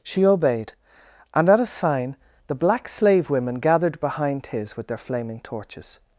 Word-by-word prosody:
She 190 0 0
obeyed, 145 - +2 0.6
and 160 +4 +3
at 205 +3 +8
a 250 - +1
sign 140 - +1 0.3
the 145 - -4
black 205 - 0
slave 195 -7 +3
women 125 -3 -2
gathered 165 +3 +1
behind 140 -2 -4
his 105 -3 -8
with 115 - -11
their 115 -2 -6
flaming 115 -2 -8
torches. 110 -5 -12
145 Hz, 165 wpm, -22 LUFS, 120-175 Hz, 0.6 s, at